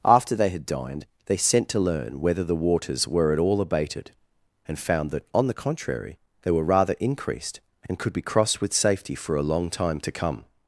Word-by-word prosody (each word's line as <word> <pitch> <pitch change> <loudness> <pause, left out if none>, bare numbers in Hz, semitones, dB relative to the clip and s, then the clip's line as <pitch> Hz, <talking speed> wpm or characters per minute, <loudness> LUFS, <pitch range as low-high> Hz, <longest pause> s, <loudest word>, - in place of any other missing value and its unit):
After 120 0 +7
they 105 -3 +3
had 90 -5 -8
dined 65 +3 -6 0.2
they - - +1
sent 120 -1 +4
to 110 - 0
learn 80 -7 -1
whether 85 +2 +1
the 85 0 0
waters 80 -6 +1
were 80 -3 +2
at 75 - +1
all 100 +4 +3
abated, 75 -6 -3 0.6
and 75 -2 -7
found 75 0 -1
that, - - -5
on 125 - +4
the 120 - -1
contrary, 145 +7 -5 0.3
they 90 - 0
were 80 -1 +3
rather 95 +3 +4
increased, 135 +5 -4 0.3
and - - -5
could - - -3
be - - -3
crossed 110 0 +2
with 100 - -2
safety 100 -8 +2
for 80 - -4
a 70 - +1
long 80 +3 -1
time 85 -3 -2
to - - -4
come. - - -4
85 Hz, 210 wpm, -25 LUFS, 75-100 Hz, 0.6 s, After